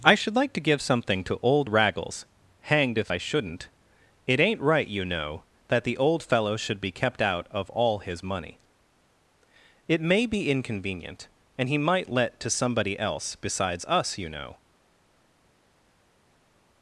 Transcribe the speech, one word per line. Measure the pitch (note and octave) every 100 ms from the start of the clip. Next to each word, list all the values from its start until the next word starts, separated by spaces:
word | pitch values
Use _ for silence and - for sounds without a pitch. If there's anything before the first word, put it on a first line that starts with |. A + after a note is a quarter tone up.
"I | -
should | G#3+ -
like | A3 C#4
to | -
give | D3+ D3
something | - B2 - F#2+
to | F2+ G2
old | A#2+ D3 B2+
Raggles, | G#2+ G#2+ - - - - _ _ _
hanged | - D3+ C3 A2+
if | G2+
I | F2+
shouldn't. | - D3+ F#2+ D#2+ - _ _ _ _ _ -
It | B2+
ain't | E3 E3+
right, | C#3 D#3 G#2+
you | G2+ F2+
know, | E2+ D2 D#2 _ _ -
that | A#2+
the | C3 A#2
old | C#3 E3
fellow | - A#2+ G#2 G#2+
should | - G2+
be | G2
kept | - B2+ -
out | G#2+ F2 -
of | G#2 F#2+
all | - A#2+ G#2
his | F#2 F2
money. | F#2+ F#2 D#2+ - _ _ _ _ _ _ _ _ _ _ _ _ -
It | D#3+
may | D#3+ G3 A#3+
be | G#3+ C#3
inconvenient, | C3+ B2 G#2 G2 F#2 D2 - - _ _ -
and | B2+
he | D3
might | D3+ F#3 -
let | B2 A#2+ _
to | A#2
somebody | - B2 A#2 G2 G2
else | G#2 D2 - -
besides | G2 - F#2+ F2 -
us, | F3 - -
you | E2
know." | D2+ C2 - _ _ _ _ _ _ _ _ _ _ _ _ _ _ _ _ _ _ _ _ _ _